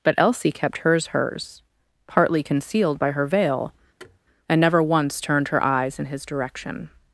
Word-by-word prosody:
But 155 - +3
Elsie 225 -5 +3
kept 145 -1 -4
hers 165 -1 +2
hers - - -5 0.4
partly 160 -3 +2
concealed 150 +3 -1
by 140 - +1
her 140 0 -1
veil, 145 -5 0 0.7
and 160 0 +3
never 165 0 +5
once 155 -3 +1
turned 145 -2 0
her - - 0
eyes 130 0 0
in - - -4
his 140 0 -10
direction. 135 -3 -8
150 Hz, 160 wpm, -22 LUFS, 140-165 Hz, 0.7 s, never